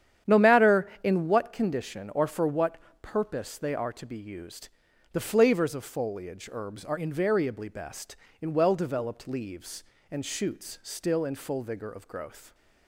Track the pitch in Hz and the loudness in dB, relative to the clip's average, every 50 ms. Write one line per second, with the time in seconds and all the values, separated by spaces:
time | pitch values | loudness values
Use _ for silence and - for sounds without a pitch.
0 | _ _ _ _ _ - 214 214 208 226 233 240 220 214 202 196 185 - - - | _ _ _ _ _ 6 6 8 10 10 10 10 8 8 6 6 2 -2 -12 -4
1 | - 202 190 180 160 160 196 233 226 - - - 226 190 143 123 - - - 101 | 0 2 2 2 2 4 2 2 2 0 -4 -2 -2 0 0 -4 -6 -6 -12 -12
2 | 98 104 - 143 151 151 - - 165 151 143 160 165 165 - - - - _ _ | -12 -4 0 0 0 0 0 0 0 0 2 0 -2 -2 -2 -10 -20 -20 _ _
3 | - - - 214 214 - - 123 104 - - - - 147 143 110 117 120 117 - | -20 -4 -4 -4 -2 -2 -6 -8 -8 -8 -10 -6 -6 -4 -4 -4 -4 -6 -8 -10
4 | 135 120 123 107 101 104 101 87 82 87 - - - - _ _ _ _ _ _ | -14 -12 -12 -12 -10 -10 -10 -10 -12 -12 -16 -18 -20 -20 _ _ _ _ _ _
5 | _ _ - 165 - - - 220 226 254 233 170 165 143 127 135 - - - 151 | _ _ -6 -6 -4 2 6 6 8 8 6 4 2 -2 -2 -8 -12 -8 -6 -4
6 | 123 110 101 101 92 87 90 95 - - - 120 104 101 107 107 - - 151 170 | -4 -4 -4 -6 -8 -10 -12 -14 -14 -10 -10 -8 -8 -8 -10 -12 -6 -6 -6 -4
7 | 165 160 143 160 180 208 220 202 151 127 110 107 107 104 _ 104 85 73 - - | -4 -6 -2 0 0 2 2 2 2 0 -2 -6 -10 -10 _ -10 -12 -10 -12 -14
8 | - - - - - _ _ _ 160 160 156 160 165 185 196 170 180 131 139 123 | -16 -16 -18 -20 -20 _ _ _ -8 -2 2 4 4 4 4 2 -2 -4 -4 -4
9 | 117 117 113 - - 127 127 131 110 98 90 85 - - - - - _ _ _ | -4 -6 -8 -10 -8 -6 -6 -6 -6 -8 -10 -12 -14 -14 -16 -16 -18 _ _ _
10 | _ _ 156 143 135 - - - 208 165 - - - - - - _ - - - | _ _ -8 -8 -6 -6 -4 -2 -2 -4 -4 -6 -14 -16 -16 -16 _ -14 -14 -6
11 | - 175 165 160 160 139 139 - - - 139 135 120 110 113 98 107 107 - 98 | -2 -2 0 0 0 -2 -6 -6 -6 -6 -6 -4 -4 -6 -8 -8 -8 -12 -12 -14
12 | - _ - 90 78 73 - - - - _ _ _ _ _ _ _ | -14 _ -10 -10 -10 -10 -14 -20 -20 -20 _ _ _ _ _ _ _